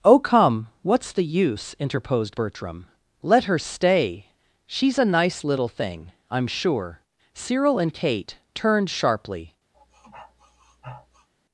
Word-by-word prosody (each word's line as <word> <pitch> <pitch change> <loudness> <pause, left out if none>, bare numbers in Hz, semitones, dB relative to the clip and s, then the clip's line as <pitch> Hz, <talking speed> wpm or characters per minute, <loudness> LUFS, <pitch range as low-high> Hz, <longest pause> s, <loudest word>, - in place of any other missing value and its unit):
"Oh, 255 - +10
come, 175 - +4
what's 240 +8 0
the 190 - 0
use," 160 - -2
interposed 120 -6 -3
Bertram. 95 -6 -8 0.3
"Let 230 +9 +5
her 180 -5 +1
stay. 140 - 0 0.4
She's 265 0 0
a 265 - +5
nice 175 -6 +1
little 140 -4 -1
thing, 90 -5 -8 0.2
I'm 125 +1 -2
sure." 105 - -3 0.3
Cyril 270 +2 0
and 165 -3 -1
Kate - - -4 0.2
turned 215 -4 +1
sharply. 100 - -3
145 Hz, 115 wpm, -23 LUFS, -, 0.4 s, Oh